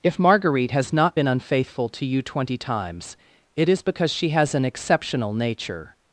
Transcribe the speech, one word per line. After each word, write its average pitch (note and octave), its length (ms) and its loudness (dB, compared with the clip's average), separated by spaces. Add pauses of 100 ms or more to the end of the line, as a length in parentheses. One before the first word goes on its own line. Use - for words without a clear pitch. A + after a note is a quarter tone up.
If F#3 140 2
Marguerite F3+ 540 4
has C3+ 200 0
not D#3 240 2
been C#3+ 140 0
unfaithful B2+ 600 0
to - 160 -8
you C3 180 0
twenty B2+ 340 -4
times, F#2 600 -8 (400)
it D#3 120 2
is F#3 140 2
because F3+ 300 0
she - 160 -2
has D3+ 260 2
an C3 100 2
exceptional B2+ 680 -2
nature. A2 640 -4 (160)